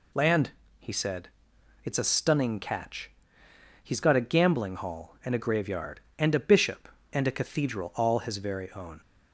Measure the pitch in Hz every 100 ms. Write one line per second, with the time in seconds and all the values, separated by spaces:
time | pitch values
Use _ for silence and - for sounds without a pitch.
0 | _ 139 156 165 131 - _ _ - -
1 | 101 90 - _ _ _ _ _ - -
2 | 110 - - 151 123 107 - 98 82 -
3 | - _ _ _ - - - - - 123
4 | 165 131 117 165 180 143 98 92 98 82
5 | 82 - 127 120 113 110 98 92 76 -
6 | _ - 156 147 - 202 - 95 - _
7 | _ 143 131 - - - 139 110 87 -
8 | 113 117 113 101 101 95 92 101 85 78
9 | _ _ _